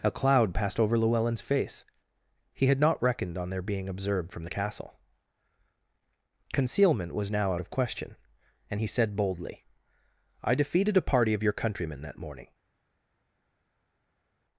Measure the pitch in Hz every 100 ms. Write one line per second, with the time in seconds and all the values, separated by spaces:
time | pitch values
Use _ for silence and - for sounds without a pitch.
0 | 107 - 135 135 107 87 101 - 107 117
1 | 113 117 117 117 - 139 - - - _
2 | _ _ _ _ _ - 131 135 151 -
3 | 123 120 92 87 90 92 95 98 95 92
4 | 98 98 87 85 82 - 101 - - _
5 | _ _ _ _ _ _ _ _ _ _
6 | _ _ _ _ _ - 127 - 196 117
7 | 87 95 101 107 98 87 82 - 123 -
8 | - - _ _ _ _ _ 104 110 -
9 | 110 104 101 87 85 - _ _ _ _
10 | _ _ _ _ - 131 143 180 202 185
11 | - 127 113 104 107 - 113 101 80 69
12 | 73 - 78 67 - _ _ _ _ _
13 | _ _ _ _ _ _ _ _ _ _
14 | _ _ _ _ _